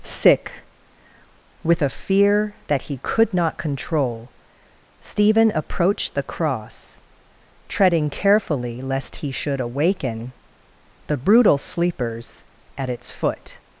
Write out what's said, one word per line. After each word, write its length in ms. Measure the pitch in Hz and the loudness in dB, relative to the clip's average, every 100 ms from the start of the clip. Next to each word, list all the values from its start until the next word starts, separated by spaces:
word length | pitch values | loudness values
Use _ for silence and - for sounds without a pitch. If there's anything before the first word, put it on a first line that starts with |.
Sick 480 | - - 185 139 - - - _ _ _ _ _ _ _ _ _ | -4 2 4 4 -2 -18 -20 _ _ _ _ _ _ _ _ _
with 200 | 160 170 | 0 2
a 60 | 139 | 0
fear 640 | - - 196 202 208 214 - - | -4 0 2 4 2 -2 -8 -4
that 160 | 139 | -4
he 160 | - 135 | -2 -6
could 320 | - - 220 | -4 0 0
not 240 | 175 165 - | 0 -2 -2
control, 720 | 156 139 - 160 131 113 123 _ _ _ _ _ _ _ | -6 -6 -2 0 0 -4 -12 _ _ _ _ _ _ _
Stephen 520 | - - 208 214 226 | -6 2 4 4 6
approached 640 | 165 - - 180 214 - | 4 2 2 2 2 -2
the 80 | - | -4
cross, 720 | - - 156 120 107 - - - _ _ _ _ _ _ - | -6 -2 -2 -2 -6 -14 -14 -20 _ _ _ _ _ _ -8
treading 420 | - 190 170 151 | 2 4 4 0
carefully 720 | - 196 208 - 139 120 120 | 0 2 2 2 -4 -4 -6
lest 360 | 131 135 - - | -4 -2 -4 -6
he 140 | 143 | -6
should 300 | - 147 135 | -4 -4 -2
awaken 720 | 120 127 165 196 131 113 123 - _ _ _ _ _ _ | -4 0 0 2 -4 -4 -8 -12 _ _ _ _ _ _
the 120 | - 143 | -6 -2
brutal 420 | 147 226 220 143 | 4 6 6 2
sleepers 840 | - - 175 - 117 113 - - - _ _ - | 0 -2 -2 -2 -4 -6 -12 -16 -20 _ _ -8
at 100 | 127 | -6
its 220 | 123 - | -6 -8
foot. 480 | - 147 - - - _ _ | -2 -2 -2 -12 -16 _ _